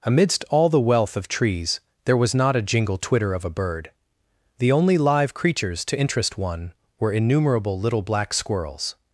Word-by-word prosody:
Amidst 160 - +3
all 155 +3 +5
the 155 -2 +4
wealth 115 -4 +2
of 100 -3 -6
trees 90 -8 -1 0.3
there 125 - +4
was 120 0 +2
not 130 +1 +2
a 120 - +2
jingle 105 -2 0
twitter 105 -2 0
of 90 0 -6
a 85 - -5
bird. 80 -2 -6 0.7
The 125 +1 +2
only 175 +6 +4
live 145 -3 +2
creatures 100 - -2
to 140 - -3
interest 140 -4 -1
one 85 -2 -7 0.3
were 110 -1 0
innumerable 115 -3 +1
little 115 +2 -1
black 105 +2 -3
squirrels. - - -3
115 Hz, 175 wpm, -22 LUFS, 95-135 Hz, 0.7 s, all